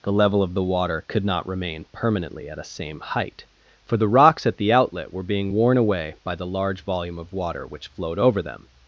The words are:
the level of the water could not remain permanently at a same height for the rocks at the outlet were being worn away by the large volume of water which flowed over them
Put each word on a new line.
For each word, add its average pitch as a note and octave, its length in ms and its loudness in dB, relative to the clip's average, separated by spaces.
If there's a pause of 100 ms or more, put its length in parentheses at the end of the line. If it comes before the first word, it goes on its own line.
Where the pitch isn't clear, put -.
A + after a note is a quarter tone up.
the G2 80 0
level G2+ 300 4
of F2+ 140 -2
the F#2+ 80 0
water F2+ 440 0
could G2+ 160 -2
not F2+ 240 -2
remain F2 440 -6
permanently F2 580 -2
at D2+ 80 -10
a D2+ 60 -10
same D#2 380 -10
height - 440 -6 (400)
for A#2 120 0
the G#2+ 100 4
rocks C#3 400 6
at G#2+ 100 0
the G#2 160 2
outlet F2+ 400 2
were F#2 80 -6
being G2 320 -2
worn A#2 260 4
away F#2 460 0
by F2+ 140 -4
the F2+ 100 -6
large F#2+ 380 -4
volume F2 340 -4
of E2+ 140 -12
water E2 340 -4
which - 220 -14
flowed E2+ 300 -6
over G#2+ 220 4
them C2 280 -12 (200)